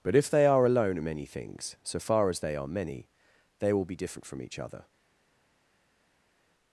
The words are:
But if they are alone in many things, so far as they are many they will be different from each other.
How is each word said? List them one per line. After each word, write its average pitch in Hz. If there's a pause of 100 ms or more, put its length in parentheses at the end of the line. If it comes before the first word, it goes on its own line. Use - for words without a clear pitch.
But 95
if 143
they 147
are 135
alone 113
in 78
many 78
things, 50
so -
far 107
as 85
they 76
are 69
many 78 (500)
they 104
will 101
be 90
different 80
from 67
each 60
other. - (1900)